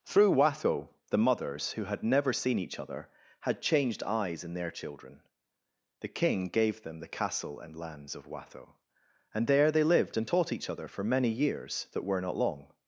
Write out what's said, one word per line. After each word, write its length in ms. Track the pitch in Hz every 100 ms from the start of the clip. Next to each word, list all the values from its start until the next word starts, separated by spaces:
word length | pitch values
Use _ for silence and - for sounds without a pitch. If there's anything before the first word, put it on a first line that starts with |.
Through 280 | - 190 208
Watho, 560 | 135 147 143 101 76 78 _ _
the 80 | 104
mothers, 560 | 120 127 73 71 -
who 120 | -
had 180 | 95 101
never 300 | 110 135 139
seen 260 | 117 131 113
each 220 | 90 -
other, 300 | - 69 - _ _ _
had 200 | - 110
changed 400 | - 147 131 110
eyes 420 | 78 110 95 82
in 100 | 87
their 160 | 87 85
children. 520 | - 76 71 65 71 _ _ _ _ _ _ _ _
The 80 | 104
king 400 | - 170 101 90
gave 340 | 110 110 101
them 180 | - 80
the 80 | 82
castle 520 | - 101 - 80 71
and 160 | 76 78
lands 380 | 82 76 71
of 120 | 76 73
Watho, 500 | 76 - 73 - _ _ _ _ _ _
and 120 | 110 117
there 240 | 139 151
they 140 | 156
lived 320 | 156 170 95 113
and 120 | 113
taught 260 | 180 170
each 180 | 117 -
other 180 | 85 78
for 160 | -
many 240 | 101 131 123
years 600 | 113 143 73 65 - -
that 120 | -
were 160 | 87 95
not 160 | 90 90
long. 360 | 120 73 73 _